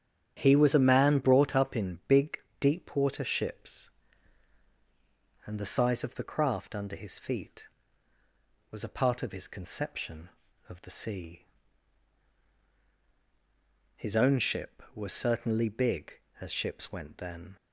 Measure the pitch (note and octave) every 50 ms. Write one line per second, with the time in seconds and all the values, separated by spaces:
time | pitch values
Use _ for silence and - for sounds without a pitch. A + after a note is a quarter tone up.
0 | _ _ _ _ _ _ _ - - C3+ C#3 C#3+ D3 C#3 - C#3+ C3 C3 C3 C3
1 | C#3 D3 D3 C#3 - C3 B2+ C3 C#3+ - - C3+ C3+ - - A#2+ G2+ F#2 F2 -
2 | _ - C3+ C#3 C#3+ D3+ - - _ _ _ _ - C#3 D#3+ F3+ _ - - C#3+
3 | C#3 C#3+ - - - - - - A2 F2 - _ _ - - - - - _ _
4 | _ _ _ _ _ _ _ _ _ _ _ _ _ _ _ _ _ _ _ _
5 | _ _ _ _ _ _ _ _ _ - G#2+ G2+ G2+ - - - B2 B2 B2 -
6 | - B2 - - A#2 - - - D3+ C#3 A2 F#2 - - - G#2 G2+ G2+ G2 -
7 | G#2+ G2 - - - - C3 G#2 F2 - _ - - - _ _ _ _ _ _
8 | _ _ _ _ _ _ _ _ _ _ _ _ _ _ - G#2 - G#2+ _ -
9 | C3+ B2+ A#2+ - - G#2+ - F#2 - - - G#2 F2+ - - - D3 - _ -
10 | - - D#2+ D#2 E2+ - _ _ _ _ _ _ _ - F2+ F2 - F#2 - -
11 | - A2+ G#2 F#2+ E2+ E2 E2+ - _ _ _ _ _ _ _ _ _ _ _ _
12 | _ _ _ _ _ _ _ _ _ _ _ _ _ _ _ _ _ _ _ _
13 | _ _ _ _ _ _ _ _ _ _ _ _ _ _ _ _ _ _ _ _
14 | - G#2+ G2 A2 A#2+ C#3 C#3 B2+ - - - E2+ D#2 - _ - - - - A2
15 | G#2 F#2+ - - - A#2+ A#2 - - A#2+ A2 A2 A#2 A2 G#2 - B2+ B2 F#2+ D2+
16 | D2+ - - - _ _ _ - F#2 F2+ - - - G2 - - - - - F2+
17 | D#2 D2+ - - F#2 F2+ F2 E2+ F2 F2 F#2+ _ _ _